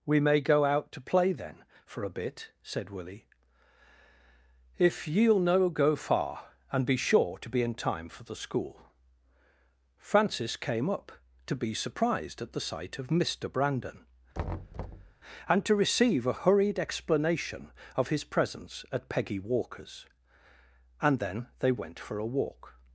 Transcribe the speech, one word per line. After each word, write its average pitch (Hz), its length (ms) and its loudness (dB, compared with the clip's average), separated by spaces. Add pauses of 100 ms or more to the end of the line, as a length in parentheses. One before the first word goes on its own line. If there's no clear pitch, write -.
"We 147 140 4
may 147 220 4
go 147 240 6
out 143 280 0
to 131 80 -12
play 180 300 2
then 90 320 -10 (220)
for - 180 -8
a 98 120 -6
bit?" - 360 -8 (120)
said - 260 -6
Willie. 95 380 -10 (1500)
"If - 280 4
ye'll 208 320 4
no 180 300 4
go 151 260 2
far, 78 520 -2 (240)
and 135 160 2
be 131 100 2
sure 98 400 2
to - 120 -12
be 123 120 0
in 120 140 -2
time 85 340 -4
for - 140 -18
the - 120 -12
school." - 460 -6 (1160)
Francis - 580 0
came 127 320 -2
up, - 220 -6 (340)
to 147 100 -2
be 113 200 -4
surprised 123 680 -2
at 117 120 -8
the 143 120 -4
sight 87 320 -8
of 127 140 -6
Mister 165 360 0
Brandon, 135 600 -2 (1400)
and 185 180 2
to 214 120 4
receive 185 500 2
a - 160 -2
hurried 202 360 4
explanation 156 920 -2 (240)
of 131 140 0
his 151 160 -2
presence - 680 -4
at - 180 -6
Peggy 104 300 -2
Walker's, - 680 -6 (920)
and 147 200 4
then 101 260 -4 (140)
they 131 100 2
went 87 300 -6
for 107 180 -6
a 107 80 -4
walk. - 540 -6 (140)